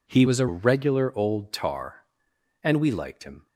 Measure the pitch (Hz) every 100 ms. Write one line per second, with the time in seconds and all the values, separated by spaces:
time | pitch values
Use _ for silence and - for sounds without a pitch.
0 | _ 131 131 123 127 85 113 131 143 135
1 | 131 107 104 107 101 - - 67 65 -
2 | _ _ _ _ _ _ 160 151 151 98
3 | 67 - 71 71 _